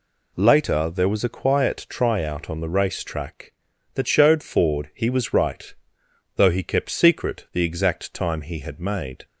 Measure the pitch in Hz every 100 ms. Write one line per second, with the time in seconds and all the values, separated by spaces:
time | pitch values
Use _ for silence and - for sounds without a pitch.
0 | _ _ _ - 104 147 - 76 82 90
1 | 92 104 117 - 135 139 123 - - -
2 | 120 104 78 73 - 80 80 92 98 -
3 | - 76 69 _ - _ _ _ _ -
4 | 131 - 147 160 - 101 82 73 73 -
5 | 117 127 - 101 76 - - - _ _
6 | _ _ _ - 95 90 - 92 - -
7 | 170 - 78 - - 90 85 85 92 82
8 | - - 90 80 73 82 65 76 90 101
9 | 69 65 - _